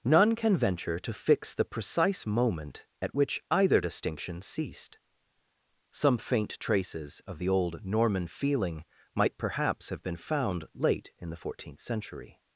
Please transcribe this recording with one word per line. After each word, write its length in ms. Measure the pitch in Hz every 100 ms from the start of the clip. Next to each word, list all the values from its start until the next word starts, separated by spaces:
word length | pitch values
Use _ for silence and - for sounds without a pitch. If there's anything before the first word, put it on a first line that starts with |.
None 300 | 120 156 214
can 240 | 226 220 170
venture 400 | 113 87 - 82
to 160 | -
fix 400 | - - 147 -
the 160 | - 107
precise 560 | - - - 180 190
moment 640 | - 107 123 82 76 - - _
at 100 | 95
which 260 | 139 139 - _
either 300 | 175 196 110
distinction 600 | 85 - 87 78 - 85
ceased. 560 | - - 151 76 - - _ _ _ _ _ _ _ _ _
Some 260 | - 143 120
faint 400 | - 120 104 -
traces 640 | - 104 92 82 73 - -
of 100 | 82
the 120 | 90
old 340 | 95 87 80
Norman 440 | 95 107 117 95 87
feeling 580 | - 139 139 92 80 - _ _
might 240 | 107 107 -
perhaps 520 | 104 - 147 82 -
have 120 | 90
been 140 | 92 85
found 480 | - 151 117 90 -
late 380 | 117 147 82 - _
in 140 | 85
the 100 | 80
fourteenth 400 | 80 - - 71
century. 640 | - 113 - 69 62 - _